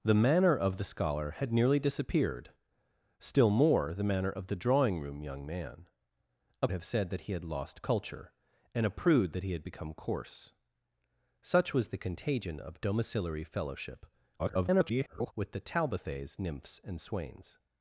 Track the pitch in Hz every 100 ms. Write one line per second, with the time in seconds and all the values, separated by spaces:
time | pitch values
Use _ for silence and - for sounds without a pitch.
0 | 107 107 120 165 185 156 95 92 98 -
1 | 82 73 73 - 127 113 123 143 139 -
2 | 135 165 95 62 - _ _ _ _ _
3 | _ _ - - 113 107 160 110 73 87
4 | 101 95 95 - 92 92 120 135 127 87
5 | 71 71 73 69 71 87 71 - - _
6 | _ _ _ _ _ _ 131 92 - 113
7 | 92 90 - 90 80 73 71 - - 113
8 | - - - _ _ _ _ 120 107 -
9 | 180 147 90 92 95 85 87 - 78 -
10 | - 85 - - - _ _ _ _ _
11 | _ _ _ _ - 139 - 135 107 95
12 | 95 90 - 131 87 76 71 80 101 107
13 | 113 113 85 78 80 104 76 67 - 64
14 | - _ _ _ - - 90 190 - 123
15 | - - 117 - 98 98 - 170 156 92
16 | - 69 69 - 90 69 - - - 87
17 | - 101 71 - - - _ _